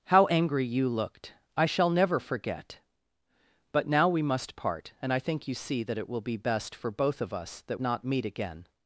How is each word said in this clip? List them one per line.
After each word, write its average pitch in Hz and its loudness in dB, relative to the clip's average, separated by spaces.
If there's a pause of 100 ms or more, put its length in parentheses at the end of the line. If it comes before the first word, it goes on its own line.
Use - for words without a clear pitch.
How 190 8
angry 160 2
you 127 0
looked, - -4 (220)
I 160 4
shall 175 2
never 175 4
forget! 104 -6 (960)
But 147 2
now 147 4
we 170 2
must 135 -2
part, 85 -6 (100)
and 131 -2
I 127 0
think 156 -4
you 131 -6
see 123 -4
that 110 -4
it 107 -6
will 117 -4
be 113 -6
best 110 -4
for - -6
both 139 -2
of 104 -4
us 87 -10
that 117 -6
not 123 -2
meet 127 -2
again. 92 -8 (200)